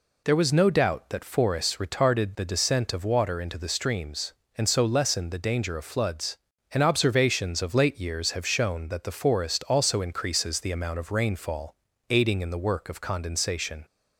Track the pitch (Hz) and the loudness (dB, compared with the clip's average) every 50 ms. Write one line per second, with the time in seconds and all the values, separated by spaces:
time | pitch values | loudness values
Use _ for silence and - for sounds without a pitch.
0 | _ _ _ _ _ - 151 160 175 131 143 160 190 202 165 160 131 98 80 - | _ _ _ _ _ 2 4 4 4 4 6 6 6 6 6 4 4 4 2 -2
1 | _ _ - 95 - - - - 123 104 87 80 - - - - 98 - - - | _ _ -8 -8 -8 -2 2 2 2 4 2 0 -2 -4 -2 -4 -6 -6 0 2
2 | 135 131 123 117 107 98 98 - 95 90 95 87 - - 139 127 117 - - 90 | 4 4 4 2 0 -2 -2 -6 -4 -2 -2 -2 0 2 0 0 0 -2 -4 -4
3 | 92 107 117 123 110 92 90 85 87 85 - 87 87 87 - - - 135 120 92 | -2 0 2 2 2 0 -2 -4 -4 -6 -6 -8 -6 -6 -6 -4 -2 -2 -2 -2
4 | 78 73 73 - - - _ _ _ _ _ - 110 - - 131 120 113 117 139 | -6 -8 -8 -8 -8 -8 _ _ _ _ _ -4 -2 0 2 2 2 4 2 2
5 | 143 - - 98 87 85 90 90 - 110 117 123 107 92 85 78 76 - - 127 | 2 0 -2 -2 -2 -4 -6 -4 -2 -2 -2 0 -2 -4 -6 -8 -8 -6 -2 -2
6 | 113 92 82 80 - - - _ _ _ _ _ _ _ - 135 143 160 156 - | -2 -2 -2 -4 -8 -8 -8 _ _ _ _ _ _ _ 0 2 4 4 4 4
7 | - 135 110 131 131 127 - - 101 90 85 - 95 85 110 123 143 147 - - | 2 4 4 4 4 4 2 0 -2 -2 -2 -4 -4 0 4 4 4 4 2 -2
8 | 90 87 82 80 85 - - 95 87 - - - 120 101 87 82 82 80 90 85 | -6 -4 -4 -2 -2 -2 -4 -2 -2 -2 0 0 0 -2 -2 -6 -6 -6 -6 -6
9 | - 98 - - - 143 123 95 85 80 - - - - 123 143 135 - - 104 | -6 -8 -10 0 2 2 4 4 0 -2 -4 -6 0 2 2 2 2 2 0 0
10 | 92 87 85 - - 92 82 - - 85 80 - - 95 87 85 87 85 82 85 | -2 -2 -6 -4 -4 -2 -2 -2 -2 -2 -6 -4 -2 -2 -2 -2 -2 -4 -4 -6
11 | 82 - 101 110 117 110 95 - - - 80 73 76 78 _ _ _ _ _ _ | -4 -2 -2 0 0 0 0 -2 -4 -6 -6 -6 -8 -12 _ _ _ _ _ _
12 | _ _ 120 120 120 110 104 92 87 87 85 87 87 107 98 82 _ - 85 - | _ _ 4 4 4 4 2 0 -2 -2 -2 -2 0 0 0 -2 _ -10 -12 -10
13 | - - 98 90 85 85 85 - - 104 90 82 - - 80 78 78 _ _ _ | -4 -4 -4 -2 -2 -4 -2 -2 -2 -2 -2 -4 -4 -6 -8 -12 -14 _ _ _
14 | _ _ _ | _ _ _